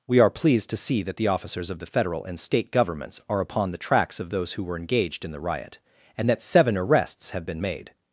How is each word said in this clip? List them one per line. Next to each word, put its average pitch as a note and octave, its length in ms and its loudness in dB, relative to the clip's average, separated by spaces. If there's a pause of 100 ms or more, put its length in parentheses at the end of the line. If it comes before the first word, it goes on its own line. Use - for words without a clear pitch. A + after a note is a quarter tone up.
We B2 120 6
are G#2+ 100 8
pleased B2 420 2
to A2 60 0
see A2+ 260 0
that F#2 140 -8
the A2 100 0
officers F2+ 420 -4
of F2 100 -8
the F2 60 -10
Federal F2 400 -2
and F2+ 140 -8
State - 320 0
Governments E2 580 -2
are G2+ 100 0
upon F#2+ 320 -2
the F2 60 -6
tracks - 420 0
of F2 100 -8
those F2+ 240 -4
who G#2 100 -6
were F2 140 -6
engaged E2+ 460 -2
in E2 80 -8
the D2+ 80 -10
riot, D2+ 400 -6 (380)
and A2+ 120 2
that A#2 120 2
seven B2+ 340 4
arrests G2 540 0
have F2+ 160 -6
been E2 180 -6
made. E2 300 -6 (220)